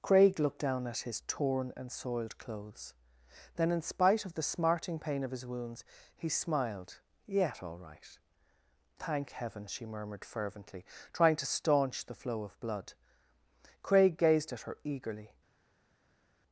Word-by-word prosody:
Craig 195 Hz, -2 st, +7 dB
looked 145 Hz, -1 st, +1 dB
down 130 Hz, -3 st, -1 dB
at 120 Hz, +1 st, -3 dB
his 115 Hz, -3 st, -4 dB
torn 130 Hz, -3 st, 0 dB
and 125 Hz, -1 st, -9 dB
soiled 120 Hz, -4 st, -4 dB
clothes. 105 Hz, -, -10 dB, 0.6 s
Then, 165 Hz, 0 st, +2 dB
in 170 Hz, -2 st, 0 dB
spite 190 Hz, +6 st, +4 dB
of 185 Hz, -, -8 dB
the 160 Hz, -, -4 dB
smarting 165 Hz, +1 st, +1 dB
pain 145 Hz, -3 st, -3 dB
of 130 Hz, -, -4 dB
his 130 Hz, -1 st, -6 dB
wounds, 120 Hz, -1 st, -7 dB, 0.3 s
he 165 Hz, -, -4 dB
smiled, 125 Hz, -, -1 dB, 0.3 s
"Yet 195 Hz, -8 st, +1 dB
all 85 Hz, -2 st, -9 dB
right!" 80 Hz, -4 st, -17 dB, 0.8 s
"Thank 145 Hz, -4 st, -3 dB
heaven!" 110 Hz, -4 st, -8 dB
she 115 Hz, +4 st, -6 dB
murmured 105 Hz, -2 st, -8 dB
fervently, 100 Hz, -3 st, -7 dB, 0.3 s
trying 165 Hz, -2 st, +6 dB
to 140 Hz, -, -3 dB
staunch 140 Hz, -3 st, +2 dB
the 120 Hz, -, -10 dB
flow 115 Hz, -3 st, -4 dB
of 100 Hz, -2 st, -11 dB
blood. 105 Hz, -4 st, -6 dB, 0.9 s
Craig 190 Hz, -4 st, +7 dB
gazed 160 Hz, -2 st, +5 dB
at -, -, -7 dB
her -, -, -9 dB
eagerly. 115 Hz, -7 st, -7 dB
130 Hz, 150 wpm, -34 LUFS, 110-160 Hz, 0.9 s, Craig